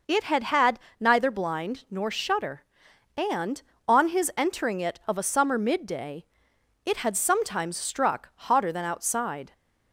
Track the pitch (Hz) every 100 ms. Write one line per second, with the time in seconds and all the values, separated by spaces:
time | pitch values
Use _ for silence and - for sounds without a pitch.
0 | - 381 - 294 226 294 247 233 - _
1 | 226 240 262 202 170 160 170 262 _ 190
2 | 214 - - 415 170 143 _ _ _ _
3 | _ - 392 220 175 277 _ _ - 240
4 | 330 359 339 - 311 - 262 185 175 -
5 | - 190 190 277 277 247 214 359 247 151
6 | 143 147 - _ _ _ _ _ - 208
7 | 233 190 - 392 453 190 170 170 - -
8 | 247 135 - _ - 254 175 170 170 170
9 | - 233 233 147 135 _ _ _ _